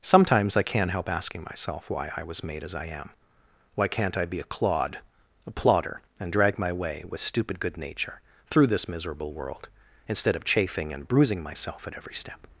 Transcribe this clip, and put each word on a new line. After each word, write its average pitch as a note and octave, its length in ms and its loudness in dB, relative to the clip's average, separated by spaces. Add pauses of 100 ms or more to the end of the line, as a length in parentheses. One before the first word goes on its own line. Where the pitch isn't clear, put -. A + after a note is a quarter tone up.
Sometimes A#2 540 6
I G2+ 60 4
can G2+ 240 0
not F2 60 -2
help F#2+ 160 -4
asking E2+ 340 -4
myself - 460 -8
why D2 280 -4
I E2 60 -6
was E2 200 -8
made D#2 200 -8
as D#2+ 100 -10
I D#2+ 140 -8
am. D#2 240 -10 (640)
Why G2+ 120 2
can't G2 300 0
I F2+ 80 2
be F2 140 -4
a - 100 -10
clod, D#2+ 480 0 (480)
a - 60 -12
plodder, - 500 2 (180)
and F2 120 -6
drag G2+ 260 4
my F2+ 160 -2
way E2 340 -6
with F2 140 -6
stupid - 380 -2
good F2+ 180 -4
nature - 440 -8 (280)
through D3 180 6
this A2 220 0
miserable D#2 420 -6
world, C#2+ 380 -10 (380)
instead G#2 280 2
of E2+ 80 -6
chafing F2+ 480 0
and C#2+ 160 -10
bruising A#2 360 4
myself - 420 -8
at - 100 -10
every - 200 -14
step." - 320 -10 (120)